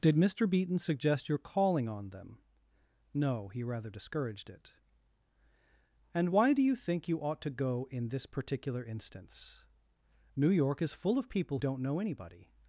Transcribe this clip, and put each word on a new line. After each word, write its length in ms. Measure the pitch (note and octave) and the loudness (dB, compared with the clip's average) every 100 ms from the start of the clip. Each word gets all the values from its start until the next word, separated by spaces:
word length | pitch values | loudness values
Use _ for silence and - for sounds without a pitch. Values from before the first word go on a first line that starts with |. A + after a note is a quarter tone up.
"Did 160 | D#3+ D3+ | 6 6
Mister 300 | F#3+ - A3 | 4 2 2
Beaton 320 | F#3 F#3 F3+ | 2 2 -2
suggest 500 | - C#3+ D3+ D3 - | 0 0 2 0 0
your 80 | D3 | -4
calling 500 | - G3 G3 E3 A2+ | -2 0 2 2 0
on 220 | G#2 G2 | -4 -8
them?" 300 | F#2+ G2 G#2 _ _ _ _ _ _ _ | -12 -16 -20 _ _ _ _ _ _ _
"No; 360 | C#3+ C#3+ A#2+ G2 | -2 0 -2 -4
he 120 | A#2 | -6
rather 300 | A#2+ A#2 A2 | -4 -6 -8
discouraged 580 | G2+ - D#3+ B2 G2+ - | -12 -6 -4 -4 -6 -14
it." 240 | F#2+ - _ _ _ _ _ _ _ _ _ _ _ _ _ _ | -18 -20 _ _ _ _ _ _ _ _ _ _ _ _ _ _
"And 220 | E3+ F3 | 0 4
why 220 | F#3+ B3+ | 4 6
do 100 | C#4 | 4
you 140 | C4+ C4 | 4 2
think 320 | - E3+ - | 0 -2 0
you 120 | D#3+ | -2
ought 200 | D3 D3+ | -2 -4
to 200 | D3+ B2+ | -6 -2
go 280 | C3 B2 C3 | -2 0 -4
in 160 | B2+ A#2 | -4 -4
this 180 | C3+ | -4
particular 600 | - - - C3+ - B2 | -6 -8 -4 -4 -4 -6
instance? 800 | A2+ A2+ - G2 F#2 - - - _ _ _ _ _ _ _ - | -6 -10 -10 -16 -18 -18 -18 -20 _ _ _ _ _ _ _ 2
New 140 | D3 | 4
York 300 | F#3+ C#3 C#3 | 6 2 0
is 120 | D#3 | -4
full 260 | - F3+ B3+ | -2 0 0
of 80 | - | 0
people 320 | G3+ D#3+ C3+ | -2 -2 -2
don't 260 | C#3 C3+ | -2 -2
know 160 | C3 D#3 | -2 -2
anybody." 520 | A3 A2+ E2+ F#2 - _ | -4 -6 -10 -16 -20 _